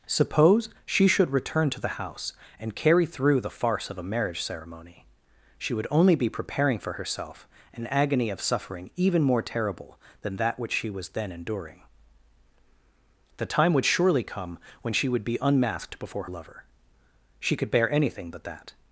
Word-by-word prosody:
Suppose 200 Hz, +9 st, +5 dB, 0.2 s
she 195 Hz, -, +5 dB
should 190 Hz, -5 st, +4 dB
return 145 Hz, +3 st, +1 dB
to -, -, -6 dB
the -, -, -4 dB
house -, -, -6 dB, 0.3 s
and 110 Hz, -1 st, -7 dB
carry 170 Hz, +3 st, +5 dB
through 145 Hz, -4 st, +2 dB
the -, -, -5 dB
farce 115 Hz, -4 st, -2 dB
of 100 Hz, -, -9 dB
a 90 Hz, -, -8 dB
marriage 100 Hz, -3 st, -2 dB
ceremony, 85 Hz, +1 st, -10 dB, 0.5 s
she -, -, -4 dB
would 110 Hz, -, -3 dB
only 170 Hz, +5 st, +6 dB
be 125 Hz, -6 st, 0 dB
preparing 135 Hz, 0 st, -1 dB
for -, -, -6 dB
herself -, -, -7 dB, 0.3 s
an 115 Hz, 0 st, -8 dB
agony 140 Hz, -4 st, +1 dB
of 100 Hz, -, -6 dB
suffering 90 Hz, -1 st, -3 dB
even 180 Hz, -2 st, +3 dB
more 130 Hz, -5 st, +3 dB
terrible 110 Hz, -5 st, -5 dB, 0.2 s
than 100 Hz, -2 st, -5 dB
that 115 Hz, +4 st, -1 dB
which 115 Hz, -2 st, -4 dB
she 110 Hz, -, -1 dB
was 95 Hz, -3 st, -8 dB
then 105 Hz, -3 st, -5 dB
enduring. 85 Hz, -1 st, -8 dB, 1.5 s
The -, -, -3 dB
time 165 Hz, +3 st, +3 dB
would 135 Hz, -3 st, +3 dB
surely 175 Hz, -9 st, +4 dB
come 90 Hz, -5 st, -9 dB, 0.2 s
when 115 Hz, -, -4 dB
she 135 Hz, -, +2 dB
would 120 Hz, -3 st, -1 dB
be 120 Hz, +2 st, -2 dB
unmasked 130 Hz, -4 st, +1 dB
before -, -, -8 dB
lover. 85 Hz, -3 st, -13 dB, 0.7 s
She -, -, 0 dB
could -, -, -4 dB
bear 115 Hz, -1 st, +4 dB
anything 145 Hz, -, 0 dB
but -, -, -15 dB
that. -, -, -12 dB
120 Hz, 175 wpm, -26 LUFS, 100-145 Hz, 1.5 s, only